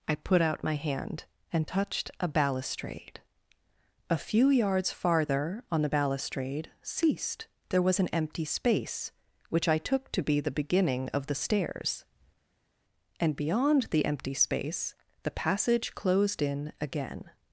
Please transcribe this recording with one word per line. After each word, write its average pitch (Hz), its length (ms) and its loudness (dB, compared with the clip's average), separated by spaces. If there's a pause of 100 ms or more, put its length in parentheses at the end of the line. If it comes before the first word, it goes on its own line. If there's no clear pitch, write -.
I 151 80 0
put 175 260 4
out 160 220 0
my 156 120 0
hand 147 500 -4 (280)
and 160 140 0
touched - 540 -4
a 175 80 -2
balustrade. - 920 -4 (880)
A 165 80 2
few 254 320 4
yards 196 420 2
farther 165 800 0
on 156 100 2
the 151 80 2
balustrade 139 840 -2 (140)
ceased; - 640 -2 (220)
there 185 120 4
was 185 180 2
an 180 100 2
empty 156 360 -2
space - 680 -2 (360)
which 170 200 0
I 156 100 4
took - 320 -2
to - 120 0
be 147 180 2
the 147 100 -2
beginning 147 600 0
of 139 160 -2
the 139 80 -2
stairs, - 680 -2 (1160)
and 156 180 2
beyond 202 460 2
the - 220 2
empty 143 280 -4
space - 600 -4 (300)
the - 80 -2
passage 233 640 -2
closed 196 460 2
in 143 400 -2
again. 147 480 -6 (220)